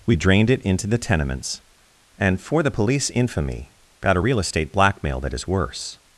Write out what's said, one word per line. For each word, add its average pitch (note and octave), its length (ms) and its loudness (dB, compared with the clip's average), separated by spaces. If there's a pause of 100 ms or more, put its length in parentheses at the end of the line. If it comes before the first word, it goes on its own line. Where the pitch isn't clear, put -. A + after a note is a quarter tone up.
We A#2 100 4
drained F#2+ 340 4
it B2+ 140 2
into F#2+ 240 0
the A2+ 100 0
tenements, C#2 640 -4 (560)
and F#2 240 0
for D#3+ 220 -2
the C#3+ 80 0
police B2 420 0
infamy C#2 640 -2 (280)
got F#2+ 160 2
a F2+ 40 2
real A2 220 2
estate D#2+ 320 -2
blackmail F#2+ 480 2
that C2 140 -6
is - 140 -8
worse. - 500 -4 (200)